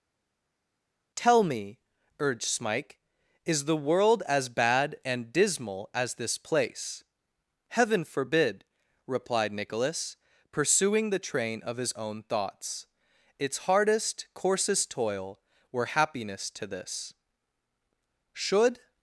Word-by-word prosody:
'Tell 235 Hz, -2 st, +7 dB
me,' 110 Hz, -, -5 dB, 0.4 s
urged -, -, -1 dB
Smike, -, -, -2 dB, 0.5 s
'is 155 Hz, -4 st, +1 dB
the 160 Hz, 0 st, +2 dB
world 185 Hz, +10 st, +4 dB
as 140 Hz, -2 st, +1 dB
bad 130 Hz, +5 st, +2 dB
and 120 Hz, -2 st, -3 dB
dismal 115 Hz, -, +1 dB
as 125 Hz, -1 st, -1 dB
this -, -, -2 dB
place?' -, -, -2 dB, 0.6 s
'Heaven 225 Hz, -6 st, +3 dB
forbid,' 135 Hz, -8 st, 0 dB, 0.4 s
replied 120 Hz, -4 st, -1 dB
Nicholas, 105 Hz, -1 st, -3 dB, 0.4 s
pursuing 200 Hz, +8 st, +4 dB
the 190 Hz, -1 st, -2 dB
train 110 Hz, -1 st, -3 dB
of 120 Hz, +1 st, -7 dB
his 125 Hz, -3 st, -1 dB
own 110 Hz, 0 st, -8 dB
thoughts; -, -, -5 dB, 0.5 s
'its 140 Hz, -1 st, -3 dB
hardest, 210 Hz, +3 st, +3 dB
coarsest 190 Hz, +1 st, +2 dB
toil, 95 Hz, -2 st, -4 dB, 0.3 s
were 120 Hz, -1 st, -1 dB
happiness 125 Hz, -11 st, 0 dB
to -, -, -9 dB
this. -, -, -8 dB, 1.2 s
'Should 240 Hz, +5 st, +3 dB
140 Hz, 105 wpm, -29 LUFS, -, 1.2 s, Tell